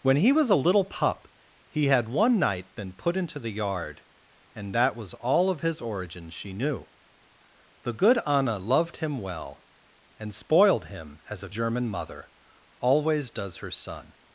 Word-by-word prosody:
When 135 0 +4
he 210 - +6
was 295 -3 +4
a 190 -10 +4
little 190 +2 +5
pup 195 - -2 0.4
he 150 -1 0
had 130 -5 +3
one 220 - +4
night 95 - -1
been 95 -4 -8
put 170 - -2
into 175 -6 -3
the 115 -3 -5
yard 100 -4 -4 0.5
and 100 -1 -8
that 125 +3 +3
was 110 -5 -10
all 170 +10 +2
of 180 -6 -2
his 165 -1 -1
origin 90 -7 -7
she 95 +4 -8
knew. 135 +7 -3 1.0
The 120 - -3
good 225 - +5
Anna 135 -7 +2
loved 135 - +1
him 150 -4 -3
well 90 -6 -8 0.6
and 105 -1 -7
spoiled - - +4
him 75 -1 -13
as 105 -3 -7
a 100 - -8
german 115 +3 -1
mother 95 -5 -7 0.5
always 145 +1 +2
does 100 -4 -6
her - - -8
son. - - -5
120 Hz, 170 wpm, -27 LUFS, 100-155 Hz, 1.0 s, he